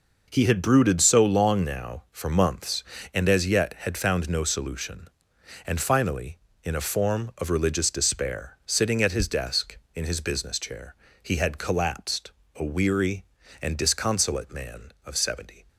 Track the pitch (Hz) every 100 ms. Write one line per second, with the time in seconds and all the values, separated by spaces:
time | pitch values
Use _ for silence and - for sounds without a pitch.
0 | _ _ _ 135 120 104 107 131 117 87
1 | - 120 110 98 104 104 80 65 60 60
2 | _ - 76 87 87 64 - - - -
3 | - 95 92 98 90 101 85 - - 87
4 | 101 90 82 82 78 - 69 64 - -
5 | - _ _ _ - - - 85 - 135
6 | 104 65 64 - _ _ 87 80 - 104
7 | 101 107 113 - 85 82 80 80 80 76
8 | - - 67 57 - - - - 113 113
9 | 101 107 101 78 64 - - - _ -
10 | 80 82 78 71 - - - 58 62 _
11 | - _ - 85 87 76 - 87 85 -
12 | - - - _ _ - 78 78 98 98
13 | 95 98 - _ - - 78 80 95 -
14 | 113 110 - 69 - 73 62 58 58 _
15 | - - - 57 53 - _